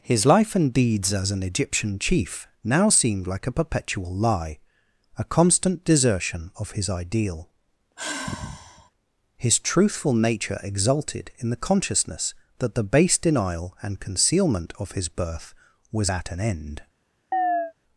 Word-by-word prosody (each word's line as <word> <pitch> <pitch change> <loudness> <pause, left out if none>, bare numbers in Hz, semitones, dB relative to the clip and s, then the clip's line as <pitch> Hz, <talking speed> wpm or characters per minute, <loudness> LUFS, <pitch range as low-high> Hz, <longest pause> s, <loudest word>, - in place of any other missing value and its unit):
His 120 -5 +2
life 215 +1 +6
and 150 -10 +2
deeds 110 -6 +2
as 100 -1 -1
an 100 -2 -4
Egyptian 95 +1 -2
chief - - -2 0.2
now 170 - +4
seemed 105 - +5
like 95 +2 -6
a 130 - -3
perpetual 115 - -4
lie, 95 -6 -1 0.6
a - - -5
constant 175 +1 +4
desertion 110 - +2
of 105 - -9
his 105 -1 -3
ideal. 90 -2 -5 1.8
His 115 -3 +4
truthful 175 - +1
nature 110 -3 0
exulted 105 +9 -1
in 115 -4 -5
the 120 - -3
consciousness 195 +5 0 0.2
that 125 -4 -4
the 120 - 0
base 150 - +5
denial 95 - -1
and 100 -1 -8
concealment 110 - +2
of 100 -3 -8
his 95 -4 -4
birth 85 -3 -8 0.4
was 105 -3 0
at 90 -3 -5
an 85 - -8
end. 75 -10 -6
105 Hz, 135 wpm, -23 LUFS, 95-135 Hz, 1.8 s, life